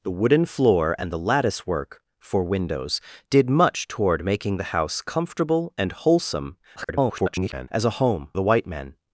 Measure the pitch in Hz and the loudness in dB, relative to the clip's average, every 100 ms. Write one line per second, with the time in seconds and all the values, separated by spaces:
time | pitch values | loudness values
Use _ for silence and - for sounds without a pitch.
0 | 98 90 117 151 170 - 127 90 80 - | -6 -2 4 4 2 4 4 6 2 0
1 | 90 82 87 139 117 - - 82 67 - | -4 -4 0 2 0 -2 -4 -4 -6 -14
2 | _ _ - 101 87 95 87 71 67 - | _ _ -4 -2 0 -2 -2 -4 -4 -8
3 | - - _ 135 127 147 175 - - - | -10 -20 _ 2 4 4 2 2 -10 0
4 | 98 82 87 101 101 95 - 85 78 - | 2 2 0 -2 -2 -4 -2 -2 -2 -4
5 | - 160 170 - 156 165 170 - 90 - | -6 -6 -6 -4 0 0 -2 -4 -4 0
6 | 156 170 - 76 69 - _ - - 78 | 2 2 2 -6 -8 -14 _ -12 -6 0
7 | 127 - 95 - 92 65 65 - 113 - | -2 0 -2 0 -4 -6 -6 -2 -2 2
8 | 127 90 71 92 95 113 - 78 69 - | 0 0 -4 -2 2 2 0 -10 -10 -16
9 | _ | _